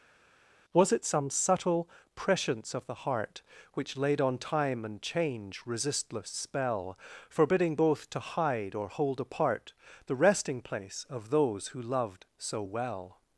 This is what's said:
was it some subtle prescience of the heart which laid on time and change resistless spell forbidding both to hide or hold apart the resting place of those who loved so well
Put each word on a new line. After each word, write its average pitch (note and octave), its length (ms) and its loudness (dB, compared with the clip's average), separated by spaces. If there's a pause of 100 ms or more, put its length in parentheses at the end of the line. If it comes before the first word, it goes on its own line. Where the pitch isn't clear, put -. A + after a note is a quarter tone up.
(720)
was F#3 180 8
it - 140 2
some C#3+ 240 0
subtle E3+ 600 0 (260)
prescience C#3+ 600 0
of B2+ 120 -6
the B2 140 -10
heart A#2+ 400 -4 (340)
which C#3+ 200 -4
laid C#3+ 240 2
on C3 180 4
time C3+ 460 0
and G#2+ 180 -8
change A#2+ 640 -4
resistless A#2 640 -4
spell G#2+ 720 -4 (300)
forbidding E3 480 4
both D#3 320 4
to D3 100 -6
hide A#2+ 560 -2
or G#2 140 -2
hold C#3 320 -2
apart - 540 0 (340)
the C#3 80 -2
resting D3 480 4
place G2+ 440 -8
of A2+ 220 -10
those B2 380 2
who B2+ 160 -10
loved A2+ 420 -4 (140)
so A2 240 -6
well G2 560 -6 (200)